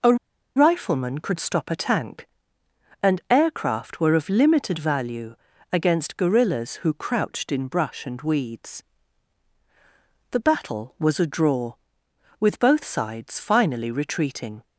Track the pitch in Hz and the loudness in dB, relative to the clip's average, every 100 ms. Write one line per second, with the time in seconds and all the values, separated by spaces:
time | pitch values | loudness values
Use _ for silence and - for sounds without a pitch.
0 | 247 240 _ _ _ 269 302 349 - 139 | 4 2 _ _ _ 4 4 4 -2 -2
1 | 123 143 - - - 160 - 165 - 196 | -2 -4 -4 -4 -2 -4 -2 -6 0 -2
2 | 113 - - _ _ _ _ _ _ _ | -2 -12 -20 _ _ _ _ _ _ _
3 | 196 185 _ 269 320 - 135 113 - - | 0 0 _ 2 2 -2 -4 -4 -6 -2
4 | 156 160 151 202 294 320 - 165 151 143 | 2 2 2 2 4 2 0 -4 -2 -2
5 | 120 117 113 117 _ _ _ 180 175 170 | -4 -8 -10 -16 _ _ _ 0 2 0
6 | - - 175 220 233 127 117 - 160 151 | -2 -2 2 4 2 0 -4 -2 -2 -2
7 | - 240 123 - - 135 131 175 143 - | -2 -2 -2 -6 -4 -4 -2 -2 -2 -4
8 | 131 123 151 151 123 117 - - _ _ | -8 -6 0 0 -2 -10 -14 -20 _ _
9 | _ _ _ _ _ _ _ _ _ _ | _ _ _ _ _ _ _ _ _ _
10 | _ _ _ 247 311 202 - 110 117 _ | _ _ _ 0 2 2 -2 -8 -8 _
11 | 156 151 165 - 156 131 120 - _ _ | 0 2 -2 2 2 2 -4 -10 _ _
12 | _ _ _ _ 214 - 247 302 - - | _ _ _ _ 0 4 2 4 0 -6
13 | 110 113 - - - 214 196 120 117 120 | -6 -8 -12 -16 2 4 4 0 -2 -4
14 | 147 - 143 - 113 107 _ | -4 -2 -2 -4 -10 -12 _